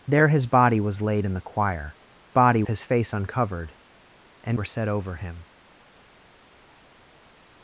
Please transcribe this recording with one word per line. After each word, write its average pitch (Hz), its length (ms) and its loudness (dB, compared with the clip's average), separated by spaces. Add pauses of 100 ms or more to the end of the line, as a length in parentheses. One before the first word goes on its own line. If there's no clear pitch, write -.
There 147 220 4
his 143 180 2
body 120 320 4
was 101 220 -2
laid 104 240 0
in 95 100 -4
the 90 60 -4
choir, 87 560 -6 (340)
body 123 360 4
his 113 160 -2
face 120 300 -2
uncovered, 98 600 -4 (720)
and 117 160 -4
were 101 80 -4
said 110 240 -4
over 95 260 -6
him. 85 320 -14 (2250)